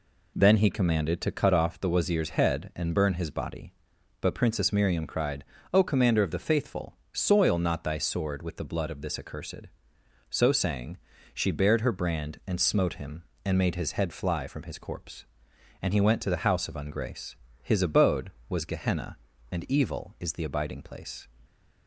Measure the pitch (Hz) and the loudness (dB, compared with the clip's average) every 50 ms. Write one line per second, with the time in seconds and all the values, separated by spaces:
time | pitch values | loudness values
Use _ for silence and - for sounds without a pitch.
0 | _ _ _ _ _ _ _ 87 95 101 107 101 107 101 - - 95 85 80 80 | _ _ _ _ _ _ _ 6 8 8 8 8 6 2 2 2 2 2 2 2
1 | 76 76 87 - - - - - - 98 90 82 82 85 - - - 90 85 90 | 2 0 0 0 -2 -4 -2 2 4 4 6 6 4 2 0 -2 -2 2 2 2
2 | 80 87 85 80 80 - - - 135 92 67 71 - - _ - 87 85 82 98 | 2 2 0 0 0 -2 0 0 2 2 2 0 -4 -10 _ -4 -2 0 2 2
3 | 101 101 90 80 90 76 - 71 62 71 69 - - - _ _ _ _ _ _ | 2 2 2 -2 -4 -4 -4 -4 -6 -6 -8 -10 -14 -14 _ _ _ _ _ _
4 | _ _ _ _ - 92 - - 120 117 113 - 92 - - 101 104 98 87 82 | _ _ _ _ -2 -2 0 2 0 0 0 0 -2 0 2 2 2 2 2 0
5 | 80 - - 85 78 73 71 71 - _ - - - - - 190 185 - - 131 | -2 -4 -4 -4 -4 -4 -4 -8 -10 _ -20 -20 -12 0 2 2 2 4 2 2
6 | 127 120 113 107 101 82 85 87 - - 160 151 - - - - - - _ _ | 4 4 4 4 2 2 -2 -6 0 0 0 0 0 -4 -8 -8 -8 -8 _ _
7 | _ _ _ - - - 208 208 185 123 87 85 87 85 85 80 - 78 78 76 | _ _ _ -6 2 2 4 4 6 4 4 2 2 0 0 0 -2 -4 -2 -2
8 | - - - 90 80 76 73 73 82 82 - - 80 - 82 82 80 76 76 71 | -4 -4 -4 -4 -4 -4 -6 -6 -6 -8 -6 -6 -8 -4 -4 -4 -4 -4 -6 -8
9 | 73 76 - - - - - 76 73 - - 90 101 - - _ _ _ _ _ | -6 -8 -8 -8 -10 -8 -10 -10 -8 -10 -12 -12 -14 -18 -20 _ _ _ _ _
10 | _ _ _ _ _ _ - - 120 131 139 - - 87 71 64 60 71 - - | _ _ _ _ _ _ 0 2 2 4 4 2 0 -2 -2 -4 -6 -8 -10 -12
11 | _ _ - - - - _ - - 98 82 73 95 101 113 113 110 123 104 90 | _ _ -20 -20 -20 -16 _ -2 -2 -2 2 4 4 4 4 4 2 0 0 0
12 | 90 85 82 78 76 76 - - _ - 90 90 - - - 101 92 87 - - | 0 0 0 0 -2 -6 -8 -8 _ -4 -2 -2 -2 0 2 2 2 0 -2 -6
13 | 73 69 73 85 - _ _ _ _ 98 92 92 92 90 82 90 82 - - - | -10 -10 -10 -12 -14 _ _ _ _ 0 2 4 4 2 2 0 -4 -4 0 -2
14 | 101 90 - - - 92 85 78 67 - - 78 80 87 78 - - - 78 - | -2 -2 -2 -4 -2 0 0 0 -4 -6 -8 -10 -10 -10 -12 -10 -8 -8 -8 -8
15 | - - - - - _ _ _ - _ _ _ - - - _ - 95 101 104 | -10 -16 -18 -18 -20 _ _ _ -20 _ _ _ -20 -20 -12 _ -2 0 2 4
16 | 101 104 113 113 - 101 87 80 - 104 92 90 - - 71 73 73 73 - 71 | 4 4 2 2 0 -2 -2 0 2 0 0 0 -2 -6 -8 -8 -8 -6 -6 -6
17 | 65 60 - - - - - - - - - _ - - 117 92 92 80 78 147 | -6 -6 -8 -12 -14 -16 -18 -20 -20 -20 -20 _ -2 0 2 2 2 2 4 4
18 | 151 107 76 67 67 - - - - - 92 87 82 - 85 78 - 113 95 78 | 4 4 4 0 -4 -8 -16 -20 -8 -4 -4 -4 -4 -4 -8 -4 -2 -2 0 0
19 | 55 - - - - _ _ _ - - 92 87 80 - 131 147 127 82 73 - | -4 -6 -12 -16 -20 _ _ _ -10 -6 -6 -6 -2 0 0 0 2 0 -2 -6
20 | - 95 - _ 87 85 - - 80 73 73 76 76 73 - 71 - - - - | -8 -10 -12 _ -8 -8 -4 -4 -4 -2 -2 -2 -2 -4 -6 -10 -12 -12 -14 -12
21 | 90 - - - - - - - - _ _ _ _ _ _ _ _ | -12 -12 -14 -16 -18 -20 -20 -20 -20 _ _ _ _ _ _ _ _